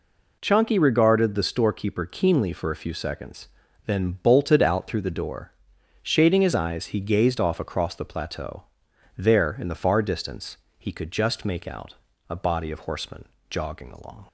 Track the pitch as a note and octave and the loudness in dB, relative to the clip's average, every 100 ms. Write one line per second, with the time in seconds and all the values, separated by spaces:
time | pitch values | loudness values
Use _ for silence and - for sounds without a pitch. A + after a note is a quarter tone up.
0 | _ _ _ _ - G#3 A3+ G#3 D3 A#2 | _ _ _ _ 2 2 4 4 4 6
1 | A2 A2+ A2+ G2+ - - A2+ - G#2 - | 6 6 2 0 -2 0 0 0 -6 -4
2 | E2 - F#3+ E3 F#2+ E2+ D#2 D#2 E2+ - | -8 0 2 4 2 -2 -6 -4 -6 -6
3 | D2 C#2+ C2 - - _ _ _ - G2 | -6 -6 -12 -16 -20 _ _ _ -4 -2
4 | F#2 F#2 A#2 C3 C#3+ D3+ E2 F#2 - A2 | -2 0 4 4 6 4 4 0 -2 -4
5 | F#2+ E2+ D#2+ C2 - _ _ _ _ _ | -4 -4 -6 -8 -14 _ _ _ _ _
6 | - - E3 F#3+ F#3+ B2+ E2+ E2 - G#2 | -2 2 4 4 2 0 -2 -4 -6 -6
7 | G2+ G#2 B2 B2+ F2+ E2+ F2 F#2+ E2+ - | 0 2 2 2 0 0 -4 -2 -4 -4
8 | - - D#2 - C2+ - _ _ _ _ | -8 -8 -8 -8 -10 -12 _ _ _ _
9 | _ - G2 A2 D#2+ A2+ F2+ D#2 F#2 G#2+ | _ -2 4 4 2 -2 -6 -2 2 2
10 | G#2 F2 - A#1+ - - _ _ - - | 0 -4 -6 -12 -14 -18 _ _ -10 -8
11 | E2+ - A2 - G2+ F2 - A#1 - - | -6 -2 -2 -2 -6 -6 -8 -12 -14 -20
12 | _ _ _ F#2+ F2 E2 D#2+ D#2 - D#2 | _ _ _ -4 -2 -2 -4 -8 -6 -8
13 | - - - _ _ F2 D#2 D#2 B1 G1+ | -8 -14 -20 _ _ -8 -6 -10 -16 -16
14 | - - G2 | -18 -18 -20